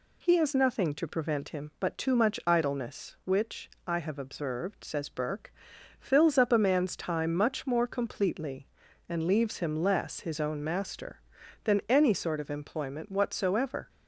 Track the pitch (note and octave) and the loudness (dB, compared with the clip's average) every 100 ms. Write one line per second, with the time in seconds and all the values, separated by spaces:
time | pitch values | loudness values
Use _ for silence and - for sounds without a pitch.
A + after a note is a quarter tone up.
0 | _ _ - F4 D4+ C4 C4 - E3+ C#3+ | _ _ 2 4 4 4 2 2 0 0
1 | E3 E3+ D3+ D3 D3 D3 D3 _ F3+ - | -4 -2 0 -2 -2 -8 -8 _ -4 -2
2 | - B3 A3 - - E3+ D3 C#3+ A#2+ - | 0 2 2 2 2 2 2 -2 -4 -8
3 | - - - F#3+ A3+ - - - - E3+ | -16 -12 -2 0 0 -8 -14 -14 -4 -4
4 | D3+ C#3+ C3+ - C#3+ B2 F3 _ - D3 | -4 -6 -8 -6 -4 -2 -6 _ -6 -6
5 | D3 - B2+ G3 - _ - - - - | -6 -4 -4 -4 -10 _ -20 -20 -20 -20
6 | - C#4 E4 C#4 B3 A3+ G3+ F3+ F#3 - | 2 6 6 4 4 4 4 2 0 -4
7 | - E3 E3 E3+ B3+ - - A#3+ A#3+ - | -4 -2 0 2 0 0 -2 0 0 -2
8 | A#3 - G3 - E3 C3+ - _ _ _ | -6 0 -2 0 -6 -8 -14 _ _ _
9 | - E3+ E3 G#3 A3+ - D#3+ D#3 F3+ F3+ | -6 -2 2 2 2 -2 -2 0 2 0
10 | D3+ - E3 D#3 D3+ D3+ D3+ F3+ G3 - | -2 -8 -6 -2 -2 -2 -2 -4 -4 -8
11 | - - - - - - - G#3 - C4+ | -12 -14 -20 -20 -20 -8 0 0 4 4
12 | D4+ F#3+ E3+ D3+ D3 D3 C#3+ D#3+ C#3 C#3+ | 4 2 0 -4 -4 -6 -6 -6 -4 -6
13 | - G3 G3+ - F#3 G3+ C4 - - _ | -6 -2 -2 0 0 0 -2 -6 -10 _